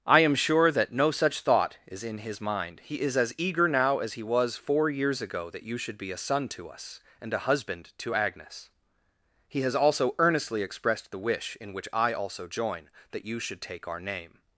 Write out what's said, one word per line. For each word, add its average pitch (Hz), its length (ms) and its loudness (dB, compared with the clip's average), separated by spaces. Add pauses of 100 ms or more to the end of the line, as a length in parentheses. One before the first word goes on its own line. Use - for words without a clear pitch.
I 156 160 8
am 156 120 4
sure 160 380 4
that 120 200 0
no 143 200 2
such 147 300 0
thought 104 440 4
is 95 180 -12
in 110 160 -6
his 107 220 -8
mind. 98 420 -4
He - 180 -6
is 131 140 0
as 120 220 2
eager 170 300 2
now 135 320 4
as 110 140 -4
he 113 100 -10
was 120 320 2
four 151 340 2
years 139 320 0
ago 90 300 -6
that 90 100 -10
you 117 160 -6
should 110 220 -8
be 95 120 -6
a 90 60 -6
son 139 320 -2
to 82 200 -12
us, - 340 -16 (180)
and 110 140 -6
a 101 120 -4
husband 101 520 -2
to 113 180 -6
Agnes. 92 540 -4 (800)
He 143 120 -4
has 131 140 0
also 139 420 4
earnestly 160 440 2
expressed - 500 -2
the 98 80 -8
wish, 104 400 -2
in 104 140 -12
which 95 180 -8
I 113 220 2
also 92 340 -6
join, 87 420 -4 (220)
that - 140 -8
you 113 160 -4
should - 200 -8
take - 280 -10
our 85 100 -6
name. 90 400 -10 (200)